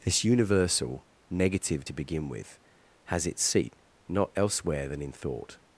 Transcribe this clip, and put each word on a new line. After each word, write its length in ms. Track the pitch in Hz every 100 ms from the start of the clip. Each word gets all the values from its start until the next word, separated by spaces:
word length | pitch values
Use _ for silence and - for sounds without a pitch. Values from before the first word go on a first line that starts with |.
This 200 | - -
universal, 800 | 107 123 104 98 90 - 62 65 _ _ _
negative 560 | 90 92 92 - 76
to 100 | -
begin 360 | 71 69 78 73
with, 320 | 57 - - _ _ _ _ -
has 200 | 87 82
its 160 | -
seat 320 | - 104 - - _ _ -
not 240 | 92 98 -
elsewhere 500 | 104 - - 73 69
than 160 | 71
in 80 | 71
thought. 480 | - 71 60 - - _